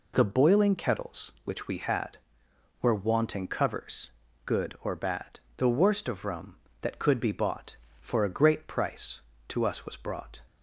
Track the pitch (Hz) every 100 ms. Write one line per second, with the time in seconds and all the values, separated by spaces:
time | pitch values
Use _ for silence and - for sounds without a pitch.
0 | _ - 107 127 151 208 208 196 - 107
1 | - - - - - 95 - 92 - 98
2 | - - _ _ _ _ _ _ 123 104
3 | 101 113 113 101 92 - 135 - - -
4 | - - _ _ - 110 90 - 104 87
5 | 95 92 - - _ - 127 120 196 202
6 | - 98 104 85 95 - - _ - -
7 | - 127 110 95 104 - - - - -
8 | - 120 104 - 151 156 - - 101 -
9 | - - - - - 120 113 - - -
10 | - 87 - - - _